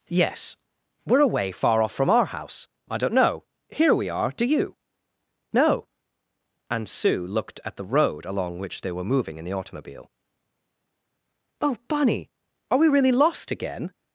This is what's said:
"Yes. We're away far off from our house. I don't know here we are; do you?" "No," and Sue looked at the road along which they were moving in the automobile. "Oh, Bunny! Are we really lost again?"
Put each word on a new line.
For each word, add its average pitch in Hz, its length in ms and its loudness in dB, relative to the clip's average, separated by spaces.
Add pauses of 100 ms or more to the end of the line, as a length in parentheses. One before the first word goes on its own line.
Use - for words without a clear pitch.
"Yes. - 500 -2 (480)
We're 240 160 2
away 127 300 2
far 113 320 2
off 107 100 -2
from 135 160 0
our 214 180 4
house. - 400 -8 (220)
I 113 80 -6
don't 127 160 0
know 147 300 2 (260)
here 302 260 2
we 107 140 -2
are; 92 220 -2
do 233 140 -4
you?" 262 300 -2 (760)
"No," 226 340 2 (840)
and 113 180 -4
Sue 107 380 0
looked 104 380 -4
at - 120 -10
the 98 80 -8
road 98 400 0
along 90 340 -4
which 95 220 -8
they 92 100 -4
were 90 140 -4
moving 107 320 -2
in 80 80 -10
the 90 80 -4
automobile. 76 580 -10 (1500)
"Oh, 285 160 0 (120)
Bunny! 226 420 0 (400)
Are 254 80 4
we 320 100 6
really 269 240 4
lost 269 380 2
again?" 90 420 -6 (220)